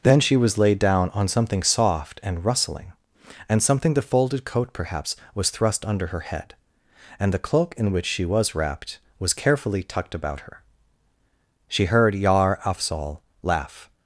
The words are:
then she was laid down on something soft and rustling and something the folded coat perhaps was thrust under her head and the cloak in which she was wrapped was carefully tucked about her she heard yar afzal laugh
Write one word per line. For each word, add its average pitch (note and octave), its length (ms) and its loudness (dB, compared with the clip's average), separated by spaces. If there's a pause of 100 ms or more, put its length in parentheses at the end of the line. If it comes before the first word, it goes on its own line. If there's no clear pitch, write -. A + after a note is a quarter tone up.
then C3+ 160 8
she C#3 160 2
was A#2+ 220 2
laid G#2 220 4
down F#2+ 340 2
on G2+ 140 0
something G#2+ 340 0
soft F2 600 0
and F2 200 -4
rustling F#2 500 -4 (540)
and A2 140 2
something C#3 320 2
the C#3 80 2
folded C3 440 0
coat - 280 -4
perhaps E2+ 420 -6 (200)
was F#2+ 160 -2
thrust - 340 -2
under G2 220 -2
her E2+ 140 -6
head - 340 -10 (640)
and G2 120 2
the F#2 80 -2
cloak E3+ 380 0
in G#2 140 0
which F2 160 -2
she - 180 -2
was G#2 300 0
wrapped D2+ 440 -6 (200)
was F#2 160 -2
carefully A2 480 0
tucked - 320 -6
about D2 260 -8
her - 220 -20 (1040)
she - 180 0
heard A2 300 4
yar F#2+ 500 2
afzal D#2 540 -6 (240)
laugh E2 480 -4 (140)